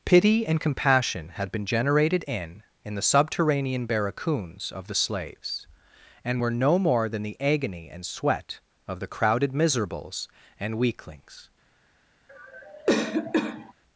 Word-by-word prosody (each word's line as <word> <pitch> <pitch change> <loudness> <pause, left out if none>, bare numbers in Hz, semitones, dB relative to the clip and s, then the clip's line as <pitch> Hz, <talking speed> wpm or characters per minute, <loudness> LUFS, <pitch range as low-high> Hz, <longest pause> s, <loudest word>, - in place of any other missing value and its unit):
Pity 210 +5 +6
and 160 0 +2
compassion 130 - +2
had 95 +2 -6
been 105 -3 -5
generated 150 - +3
in 90 - -6 0.2
in 105 0 -7
the 100 - -4
subterranean 140 -3 +3
barracoons 105 - -3
of 95 0 -11
the 105 - -7
slaves - - -2 0.6
and 125 0 -1
were 120 0 +1
no 135 +9 +3
more 120 - +2
than 110 -1 -4
the 105 0 -7
agony 135 - -1
and 90 +3 -9
sweat - - -2 0.3
of - - -7
the - - -7
crowded 120 +5 +1
miserables 135 - -1 0.3
and 110 +2 -4
weaklings. 115 - -5
120 Hz, 125 wpm, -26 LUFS, 105-145 Hz, 0.6 s, Pity